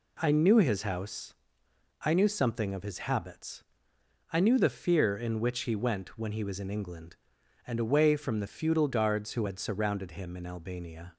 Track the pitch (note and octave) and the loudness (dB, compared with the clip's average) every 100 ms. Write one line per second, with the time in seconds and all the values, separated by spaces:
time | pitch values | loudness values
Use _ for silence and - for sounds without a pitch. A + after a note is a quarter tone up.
0 | _ - D#3 D3+ E3+ A#3 D3 G2 G#2 F2+ | _ -2 2 6 8 6 6 2 -2 -4
1 | G2 - - _ _ _ _ _ _ _ | -6 -10 -14 _ _ _ _ _ _ _
2 | D3+ F3 G#3 - B2 G#2+ G2+ G2 G2+ - | 0 4 2 2 0 0 -4 -2 -6 -8
3 | - B2 E2+ - - - _ _ _ _ | -2 -2 -4 -14 -16 -16 _ _ _ _
4 | _ _ _ E3 G3+ B3+ E3+ - - E3+ | _ _ _ 2 4 4 2 2 2 4
5 | A2 G2+ A#2 A2+ A#2+ B2 - G#2+ A#2 G2 | 4 2 -2 0 -2 -2 -2 0 0 -2
6 | F#2 - A2 G#2+ G2+ F#2+ G2 G#2+ F#2 E2+ | -6 -6 -4 -4 -4 -4 -4 -4 -6 -10
7 | E2+ - _ _ _ _ - A#2 A2+ D3 | -14 -20 _ _ _ _ -6 -4 2 4
8 | D#3 D3+ - G#2+ G2+ - D#3 D#3+ D3 A#2 | 4 2 0 -2 -4 -4 0 2 2 2
9 | G#2+ G#2 G#2 B2 G#2 F#2+ - G2 G#2 G2+ | 2 0 -2 -4 -4 -4 -6 -2 -2 -2
10 | F#2 D#2+ F2+ F2+ F2+ F2+ E2+ F2+ E2+ D#2+ | -6 -8 -8 -6 -8 -8 -8 -8 -8 -10
11 | F2 | -14